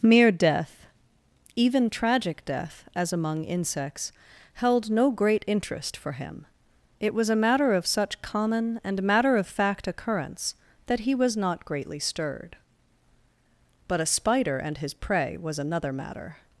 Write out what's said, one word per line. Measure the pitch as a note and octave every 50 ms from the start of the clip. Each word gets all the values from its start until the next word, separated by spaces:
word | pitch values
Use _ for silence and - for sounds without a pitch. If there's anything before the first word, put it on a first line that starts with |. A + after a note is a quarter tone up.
Mere | - A3 A3+ A#3+ A#3+ A3+
death | F#3 E3 F3+ D#3+ D3 D#3 D#3 - - - - - _ _ _ _ _ _ _ _ _ _ _ - _
even | A#3 A#3+ B3 B3 C4+ A#3+ A3
tragic | - - A#3 A3+ B3 C4 - F3+ D#3 - _
death | - C#3 B2+ - D#3 - - - - _
as | F3+ F3+ E3
among | F3+ E3+ D#3+ D#3 D#3 D#3 D#3+
insects | - F3 F3+ E3+ - - D3+ C#3 D3 - - - - _ _ - - - - - - _
held | - A#3+ B3 B3 B3 A3 G#3+
no | G#3+ A3 B3+ C#4+
great | A#3 - G3+ G#3+ A3 G#3 -
interest | - G#3 G#3 - - - - - - -
for | - - C#3 C#3
him. | B2+ - D#3 D#3 - - _ _ _ _ _ _ _ _ _ _ _
It | G#3 G#3+ -
was | A3+ A3+ G#3+
a | A3+
matter | A3 A3 A3+ B3 C4+ D4 C4 G#3
of | F3+ E3+
such | - - G#3 G#3 - - -
common | - - - G#3+ G#3+ A3 A3 A3+ A3+ A3+ A3+ A#3 -
and | F#3+ G3 G3 F#3+
matter | G3+ G3+ A3+ B3 C4+ B3+
of | G#3+ F#3
fact | - - - G3+ G3+ G3+ - -
occurrence | F#3+ F3 - - - A3 F3+ C3+ C#3 - - - - - _ _ _ _ _ _
that | - A#3+ A#3+
he | G#3+ B3+ C#4
was | B3 B3+ B3 G#3+
not | G#3+ G3 F3+ E3+ - -
greatly | - D#3 C#3+ C3+ - D#3+ C#3+
stirred. | - - - - D#3 D3 C3 - - E3+ - - _ _ _ _ _ _ _ _ _ _ _ _ _ _ _ _ _ _ _ _ _ _ _ _ _
But | - F#3 D#3+
a | D#3+
spider | D#3+ - - - G#3+ A#3 C4+ B3+ E3 C3+
and | C3 - D3+ D3+
his | D3 D3+ C#3 -
prey | _ - - G3+ F3 C#3+ - - -
was | E3+ D#3 D3+ D3
another | C#3+ D3 E3+ E3+ - C#3
matter. | C3+ C3+ - - - - - - D3+ - _ _ _ _